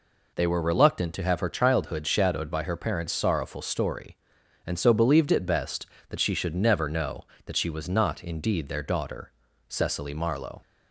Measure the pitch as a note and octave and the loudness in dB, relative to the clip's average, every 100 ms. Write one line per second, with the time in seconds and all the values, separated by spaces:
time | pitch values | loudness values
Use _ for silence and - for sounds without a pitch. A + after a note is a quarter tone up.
0 | _ _ _ - F2 F2 E2 E2+ D3+ - | _ _ _ -2 0 2 0 6 4 4
1 | E2+ E2 F2 F2 F2 - B2+ A#2+ - D#2+ | -4 -2 0 0 -2 2 4 2 0 -6
2 | D2+ - F#2 D#2 D#2 D#2+ D#2+ E2 A2+ F2+ | -2 2 2 2 -2 -4 -4 -4 -2 -4
3 | E2+ - G2 D#2 C#2 D2+ - - G2+ A#1+ | -4 -2 0 0 -2 -8 -6 -2 -2 -2
4 | G1+ - _ _ _ _ - F2 - G#2+ | -10 -20 _ _ _ _ -6 2 4 6
5 | A#2 D3+ C#3+ - F2 D#2+ C2 - - - | 6 6 4 0 2 -2 -2 -8 -12 -18
6 | _ - - F2+ F2 F2 A2+ F2+ D2+ E2 | _ -4 -2 -2 -2 0 2 2 0 0
7 | C#2 - - - - E2 E2+ D#2 D#2 G2 | -2 -6 -14 -18 -8 -4 -2 -4 0 2
8 | F#2+ - E2+ D#2+ A2+ F#2 C#2+ D2 D2 F2 | 2 -2 -6 -2 0 -2 -2 -6 -2 -2
9 | C#2+ A#1+ - _ _ _ _ - D#2 - | -2 -10 -12 _ _ _ _ -2 -2 -2
10 | D2 D2 E2 C#2 B1+ - _ _ _ | -6 -2 -2 -2 -6 -12 _ _ _